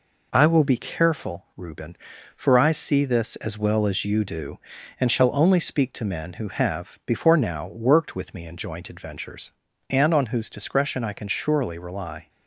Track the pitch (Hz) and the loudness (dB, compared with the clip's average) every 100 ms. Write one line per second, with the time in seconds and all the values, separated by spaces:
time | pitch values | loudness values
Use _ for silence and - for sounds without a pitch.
0 | _ _ _ 120 156 165 139 123 - - | _ _ _ 4 6 6 4 0 -2 0
1 | 165 156 - 87 _ - 87 80 78 - | 0 2 -6 -10 _ -12 -10 -10 -12 -12
2 | - - - _ - 127 147 160 - 143 | -20 -20 -20 _ 4 6 6 2 2 0
3 | 135 120 110 - 107 101 107 110 104 95 | 2 0 0 -4 -6 0 2 2 2 0
4 | 101 107 98 82 73 85 - - - - | 0 0 0 -4 -6 -10 -16 -20 -20 -2
5 | 123 - 127 143 175 185 - - 131 - | 0 4 2 4 4 4 2 0 -2 -2
6 | 107 82 80 - 104 - 117 80 87 - | -4 -4 -6 -8 -8 -2 -2 -2 -8 -14
7 | - 117 160 165 101 80 87 98 117 156 | -4 2 4 4 2 -2 -6 -2 4 4
8 | - 98 - 90 85 82 95 82 87 87 | 4 -8 -8 -8 -10 -8 -8 -8 -8 -10
9 | 80 76 - - - _ _ _ _ 135 | -12 -10 -12 -12 -14 _ _ _ _ 0
10 | 147 160 117 120 107 - - 139 139 127 | 2 2 0 -2 -4 -6 -2 -2 0 -2
11 | 113 101 101 - - 151 104 85 87 95 | -4 -6 -6 -4 0 0 -2 -6 -8 -6
12 | 85 80 - _ | -6 -8 -14 _